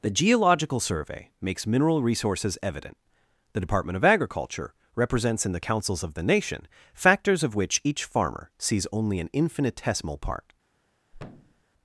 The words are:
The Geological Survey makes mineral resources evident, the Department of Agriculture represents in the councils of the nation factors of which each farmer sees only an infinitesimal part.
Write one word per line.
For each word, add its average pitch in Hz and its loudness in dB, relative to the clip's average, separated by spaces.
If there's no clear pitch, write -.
The 110 0
Geological 170 4
Survey - -6
makes 95 -4
mineral 147 4
resources 107 0
evident, 78 -8
the 110 -4
Department 90 -2
of 95 0
Agriculture 127 0
represents 117 0
in 101 0
the 87 -2
councils 104 -2
of 80 -8
the 82 -6
nation 107 0
factors 185 4
of 110 -2
which 98 0
each 143 -2
farmer - -2
sees 95 0
only 107 0
an 80 -4
infinitesimal 120 -2
part. - -8